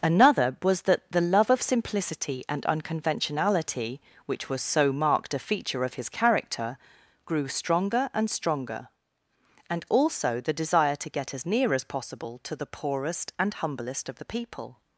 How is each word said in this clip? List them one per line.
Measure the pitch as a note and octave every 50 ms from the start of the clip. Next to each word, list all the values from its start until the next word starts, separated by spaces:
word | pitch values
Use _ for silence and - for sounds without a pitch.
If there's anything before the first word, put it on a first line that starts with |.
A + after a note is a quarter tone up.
| -
Another | E3 E3 F3+ A#3+ C#4+ C4 D3+ B2+ B2+ C3 _ -
was | F#3+ F#3+ F3+ -
that | - F3+ - _ _
the | - F3
love | F3 F3 F3+ G3+ A3 -
of | B3+ B3+
simplicity | - - B3+ A#3+ - - - G3+ F#3 - D#3+ _ - - C3+ B2+ - -
and | D3+ - -
unconventionality, | - D#3 D#3+ - - E3 D#3+ - D#3+ D3+ - - - D3 D3 E3+ G#3 G#3 E3+ D#3 - - B2+ A2+ A2+ B2+ C#3+ _ - _ - _
which | - C3 - - -
was | C3+ B2+ -
so | - - D#3 D3 C#3
marked | C3+ C#3+ D#3 D3+ C#3 - - - -
a | C3+
feature | - - G#3+ F#3 - - - C3 B2+
of | B2+ -
his | - A#2+ -
character, | - - A3+ A#3+ A3 D3 - _ - - A2+ A2+ C3+ - - - - _ _ _ _ _ _
grew | - E3 D3+ C#3
stronger | C3 - - - - E3+ F3 F#3+ G3+ A3+ B3 C4+ B3 -
and | A3 A3 G#3+
stronger, | - - - E3+ D#3 C#3 C3 A#2+ A2+ A#2 B2 - _ _ _ _ _ _ _ _ _ _ _ _ _ - _ _
and | F3 E3+ - _
also | - B3+ D4 D#4+ - - - C3 A#2 A#2+
the | B2 - D3
desire | D3+ D#3+ - - E3+ D3+ C#3+ C#3+
to | - - D3
get | - D3 C3+ - -
as | B2+ -
near | D#3+ G#3 B3 C4+ G#3 C#3
as | C3 -
possible | _ - C3+ - - B2+ A#2+ - A#2 A#2+ B2+ _
to | - D#3
the | C3 -
poorest | _ - - - C#3+ C#3 C3+ C3+ D3+ F3 - - - _
and | - F#3 G#3 -
humblest | - - D#3 C#3 B2 A#2+ A#2+ C3+ - - -
of | B2+
the | - -
people. | - - A#3+ A#3 _ - - A#2 A#2 B2 _ _ _ _